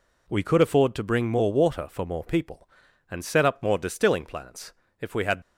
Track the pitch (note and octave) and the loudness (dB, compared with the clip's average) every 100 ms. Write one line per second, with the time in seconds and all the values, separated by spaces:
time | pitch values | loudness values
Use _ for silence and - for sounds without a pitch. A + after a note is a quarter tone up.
0 | _ _ _ G#2+ - E3 E3 C#3+ C3 A#2 | _ _ _ -4 2 2 4 4 4 0
1 | G#2+ A#2+ A#2 A#2+ G#2+ A#2 E3 C3+ - - | -2 0 0 0 2 2 0 0 -10 -8
2 | F2 E2+ - E3 - - _ _ _ _ | -6 -6 -2 -4 -4 -18 _ _ _ _
3 | _ F2 - D#3 C#3+ - G#2+ G2 F2 - | _ -10 -2 2 2 0 0 0 -2 0
4 | G#3+ G#2 D2+ D#2 B1+ - - _ _ _ | 2 2 -4 -14 -14 -18 -20 _ _ _
5 | A2+ A2+ G2 F#2 - | -6 -2 -2 -2 -4